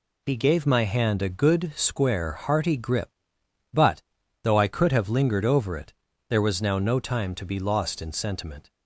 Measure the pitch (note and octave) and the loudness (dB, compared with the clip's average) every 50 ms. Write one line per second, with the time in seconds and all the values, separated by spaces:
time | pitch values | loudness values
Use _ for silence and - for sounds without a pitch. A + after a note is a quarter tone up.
0 | _ _ _ _ _ - C3+ A2+ B2 C3+ E3 F3 D3 D3 C3 A#2+ A2+ G2+ F#2 B2 | _ _ _ _ _ -4 -4 0 2 2 2 2 2 2 2 2 0 0 0 0
1 | A#2 A2 G#2 F#2+ G2 F#2+ F#2 - C#3 D3+ E3+ E3+ F#3 D#3+ D3 - - - - - | 2 2 2 0 -2 -4 -2 2 2 4 4 2 0 -6 -4 -2 -4 -2 0 0
2 | C#3 C3 A2 F2+ E2 D#2+ D#2 - - - D3 D#3 D3+ E3+ D#3 B2 A2+ - B2+ A#2 | 0 0 2 0 -2 -4 -6 -6 -2 0 0 0 2 0 -2 -2 -2 -2 -2 -2
3 | - _ _ _ _ _ _ _ _ _ _ _ _ _ - D3 D#3 A2 D2+ - | -2 _ _ _ _ _ _ _ _ _ _ _ _ _ 2 4 4 4 4 0
4 | _ _ _ _ _ _ _ _ - A#2 G#2+ G#2+ G#2 G2+ - - E3+ F3 C3 A#2+ | _ _ _ _ _ _ _ _ 0 2 4 4 2 2 0 0 0 2 2 0
5 | G2+ F#2+ A2 C3 C#3 C3 G#2+ G2 F#2+ A#2 C#3+ C#3+ G#2+ F#2+ E2+ D2 - - _ _ | 0 0 0 0 0 2 0 2 2 2 2 2 0 -2 -8 -8 -10 -14 _ _
6 | _ _ _ _ _ _ A#2 G#2+ G#2 G#2+ F#2+ F2 G#2+ G#2 G2 G2 G2 A2 B2 C3 | _ _ _ _ _ _ 0 2 2 2 0 0 0 0 0 0 0 0 0 -2
7 | - - B2+ A#2 G2+ F#2 F2+ - - F2 G2 G2 F#2 G2+ G#2 G#2+ F2+ - - - | -2 -2 -4 -2 -2 -4 -6 -8 -6 -6 -6 -4 -2 0 0 0 -2 -4 -6 -8
8 | - E2 D#2+ - - G#2+ G2 - - E2 C#2+ D2 _ _ _ _ _ | -8 -8 -6 -6 -4 -4 -4 -6 -6 -10 -12 -12 _ _ _ _ _